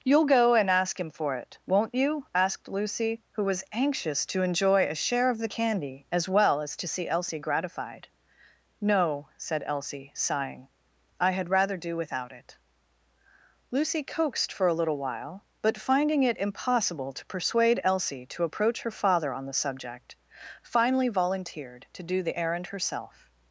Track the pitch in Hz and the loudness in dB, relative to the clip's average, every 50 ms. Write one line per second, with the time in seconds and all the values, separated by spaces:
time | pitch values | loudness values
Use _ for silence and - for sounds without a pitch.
0 | _ 254 277 302 320 277 277 247 240 240 240 226 202 190 185 185 190 185 - - | _ 6 6 6 6 6 6 6 8 8 6 6 6 6 4 4 2 0 -2 -6
1 | 175 156 - - 160 143 135 123 - _ - - _ - 185 196 220 - - 254 | -6 -6 -4 -4 -2 -2 -2 -2 -4 _ -18 -16 _ 2 4 4 4 2 0 0
2 | 269 285 311 302 269 _ - 180 185 190 - - _ - 196 196 208 208 - - | 2 2 0 -2 -6 _ 2 2 2 2 0 -6 _ -6 -4 -2 -2 -2 -2 -2
3 | 226 226 226 226 _ _ _ - 202 196 190 185 - _ - 226 262 294 269 - | -2 -2 -2 -4 _ _ _ -2 0 0 0 -2 -4 _ -2 0 0 2 0 0
4 | - 170 143 - - - - 190 185 180 175 - 196 190 196 196 180 - 160 - | -2 -2 -2 -2 -4 -2 0 0 2 2 2 2 4 4 4 4 4 2 0 -4
5 | - - 240 240 247 254 240 220 226 220 - - 226 226 220 190 147 135 131 139 | -2 0 0 2 2 2 2 0 -4 -6 -2 -2 -2 0 0 -2 -2 -4 -8 -10
6 | _ _ 170 175 165 190 185 202 214 180 143 147 151 147 - - - 156 - - | _ _ -2 -2 0 2 4 4 4 4 4 2 -2 -6 -8 -8 -8 -6 -6 -6
7 | 175 - 151 175 175 - 165 151 147 160 143 156 175 170 - - 123 113 117 113 | -4 -2 -2 -2 -2 -4 -8 -6 -4 -2 -2 -2 -2 -4 -8 -10 -10 -10 -12 -16
8 | - _ _ _ _ _ _ _ - _ _ _ _ _ _ _ 208 208 208 190 | -18 _ _ _ _ _ _ _ -20 _ _ _ _ _ _ _ 0 2 4 4
9 | 180 160 147 143 147 _ _ _ - - 160 151 - - 147 143 139 - - 139 | 4 2 0 -4 -6 _ _ _ -6 -4 -4 -2 -2 -2 -4 -4 -4 -8 -12 -12
10 | 135 143 _ - - - 156 143 135 131 131 131 131 _ _ _ _ _ _ _ | -14 -14 _ -6 -4 -2 -2 -2 -2 -4 -8 -12 -18 _ _ _ _ _ _ _
11 | _ _ _ _ 175 185 180 190 185 170 185 185 196 196 196 175 175 170 170 165 | _ _ _ _ 0 0 2 0 0 2 2 2 2 2 -2 -4 -4 -4 -2 -4
12 | 165 - 143 131 127 123 127 123 - - - _ _ _ _ _ _ _ _ _ | -4 -4 -4 -6 -6 -8 -14 -18 -20 -20 -20 _ _ _ _ _ _ _ _ _
13 | _ _ _ _ _ _ _ _ _ _ _ _ _ _ 247 269 302 - - 311 | _ _ _ _ _ _ _ _ _ _ _ _ _ _ -2 -2 0 0 -2 -4
14 | 277 - - - 330 285 - - - - - - 190 175 165 160 165 160 151 139 | -4 -4 -2 0 0 0 0 -4 -6 -6 -2 0 2 2 2 2 0 0 0 -2
15 | 139 131 120 110 123 147 175 202 _ _ _ _ - 214 220 - - - 262 277 | -2 -4 -4 -6 -8 -10 -12 -14 _ _ _ _ 0 0 0 0 0 2 2 2
16 | 302 302 311 285 262 247 220 - 196 208 196 - - 254 254 233 - - 180 147 | 4 2 2 2 2 2 2 0 -2 -4 -4 -4 -2 0 0 2 0 -2 -4 -4
17 | 131 135 135 - - _ - 180 - - - 233 233 233 240 226 - 185 190 190 | -6 -8 -8 -10 -12 _ -8 -4 -4 0 2 4 4 4 4 2 2 0 0 0
18 | - - 147 127 127 _ - - 170 160 - - 208 226 233 - - 233 - - | -2 -4 -6 -8 -12 _ -2 -2 -2 -2 0 0 0 0 0 -2 -8 -8 -6 0
19 | - 196 185 170 160 143 123 131 135 135 131 - - 143 131 131 - 123 120 123 | 2 2 2 2 2 -2 -4 -4 -6 -4 -4 -2 -2 -2 -4 -6 -10 -12 -12 -12
20 | _ - - _ _ _ - - - - - - _ - - 240 233 254 262 262 | _ -20 -20 _ _ _ -20 -20 -18 -18 -18 -18 _ -2 0 2 2 4 2 2
21 | 254 247 196 190 180 180 190 190 180 - - 156 135 123 123 127 - _ - - | 0 0 2 0 0 0 0 -4 -6 -8 -10 -12 -12 -12 -14 -18 -20 _ -14 -12
22 | 175 165 185 185 175 170 - 170 170 165 170 175 180 - - 185 - - 151 123 | -6 -2 -2 0 0 -2 -2 -2 -2 -2 -2 -4 -6 -8 -6 -6 -4 -4 -4 -6
23 | 110 - _ - - _ _ _ _ _ | -8 -10 _ -20 -20 _ _ _ _ _